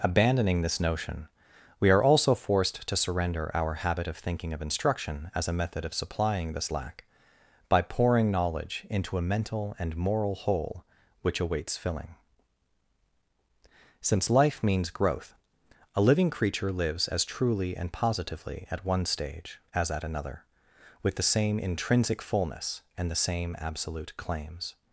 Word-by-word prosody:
Abandoning 100 -2 +4
this 85 -1 0
notion, 80 -1 -3 0.5
we 100 - +7
are 95 - +8
also 145 0 +7
forced 100 -5 0
to - - -1
surrender 90 -4 0
our 80 -1 -1
habit 85 +1 -2
of 80 - -6
thinking 85 -1 -5
of 80 - -7
instruction 75 +1 -1
as - - -1
a 85 - -1
method 85 -1 -3
of - - -6
supplying 100 -7 -1
this - - -3
lack - - -7 0.6
by - - +6
pouring 120 -3 +3
knowledge 90 -3 -2
into 95 -4 -2
a - - 0
mental 105 +3 -2
and 80 -2 -5
moral 100 +2 0
hole 95 -4 -3 0.4
which - - -1
awaits - - -2
filling. - - -6 1.9
Since 95 - +2
life 135 +3 +5
means 95 -5 +2
growth, - - -1 0.6
a 100 - +3
living 145 - +6
creature 100 -8 -1
lives 85 -2 0
as 85 0 +2
truly 100 -8 -1
and 90 0 -6
positively 100 -6 -3
at 95 - -6
one 95 -1 +1
stage - - -4 0.2
as 85 -2 +1
at 75 +2 -4
another, 75 -4 -7 0.6
with - - 0
the - - -3
same 105 -1 +4
intrinsic 110 +5 +1
fullness - - -3
and 85 -1 -3
the 85 - -2
same 85 -1 0
absolute 80 0 -6
claims. 85 +1 -7
90 Hz, 150 wpm, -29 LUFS, 85-105 Hz, 1.9 s, are